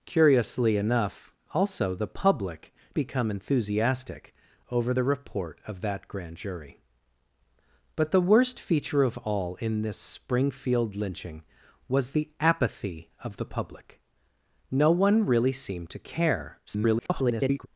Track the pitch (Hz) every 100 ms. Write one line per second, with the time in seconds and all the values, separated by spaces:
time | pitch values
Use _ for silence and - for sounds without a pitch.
0 | - 160 156 127 113 - 117 104 104 120
1 | 101 - - _ _ 156 196 - 98 92
2 | 104 - 196 147 95 82 - _ _ -
3 | 131 135 113 98 - 135 101 104 117 127
4 | - - - _ _ _ _ 123 117 127
5 | 127 135 - 104 85 - - 95 104 98
6 | - 101 85 82 104 90 71 - _ _
7 | _ _ _ _ _ _ _ _ _ -
8 | 156 190 180 214 254 - - 156 - 143
9 | 131 - 107 104 90 92 113 107 110 101
10 | - - - 123 139 135 131 120 113 101
11 | 101 92 87 78 - _ - _ - 135
12 | 127 151 151 _ 160 165 117 - 101 82
13 | - _ 117 101 117 - - - - -
14 | _ _ _ _ _ _ _ 131 151 175
15 | 196 220 185 117 123 127 - 90 85 -
16 | - - 170 95 73 - - 107 110 110
17 | - - 131 113 131 139 -